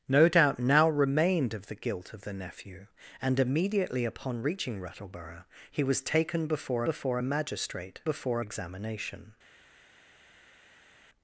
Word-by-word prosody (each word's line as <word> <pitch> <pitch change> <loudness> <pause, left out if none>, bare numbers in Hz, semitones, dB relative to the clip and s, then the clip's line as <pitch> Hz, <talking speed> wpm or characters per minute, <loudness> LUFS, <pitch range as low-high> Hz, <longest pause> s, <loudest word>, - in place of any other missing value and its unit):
No 145 +5 +8
doubt 160 -4 +6
now 145 +6 +6
remained 145 - +2
of 105 -2 -8
the 110 - -8
guilt 90 -2 -6
of 110 - -13
the 100 - -8
nephew, 95 +1 -11 0.3
and 130 0 +1
immediately 155 - +1
upon 120 +1 -4
reaching 130 - -3
Rattleborough 90 -2 -12 0.2
he 145 - -1
was 135 0 +1
taken 160 +2 +1
before 135 -6 -2
before 130 -5 -1
a 125 +1 -2
magistrate 140 -11 -4
before 130 -6 -2
examination. 105 0 -7
130 Hz, 130 wpm, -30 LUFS, 105-150 Hz, 0.3 s, No